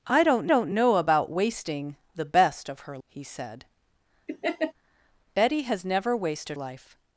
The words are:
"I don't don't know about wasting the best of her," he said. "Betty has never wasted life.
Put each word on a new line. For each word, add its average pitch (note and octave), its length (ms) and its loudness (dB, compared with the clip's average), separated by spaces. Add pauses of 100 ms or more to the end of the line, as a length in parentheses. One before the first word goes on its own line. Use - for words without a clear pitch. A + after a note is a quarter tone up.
"I D4 160 4
don't C4+ 280 2
don't A3+ 280 2
know A3+ 220 4
about D#3 340 4
wasting D3+ 680 -4 (180)
the D#3+ 80 -6
best D3+ 460 2
of - 180 -12
her," C#3 200 -12
he - 140 -14
said. A#2+ 440 -12 (1700)
"Betty C4 280 2
has A3 220 -4
never G3 320 -2
wasted D#3 420 -6
life. C3 460 -12 (180)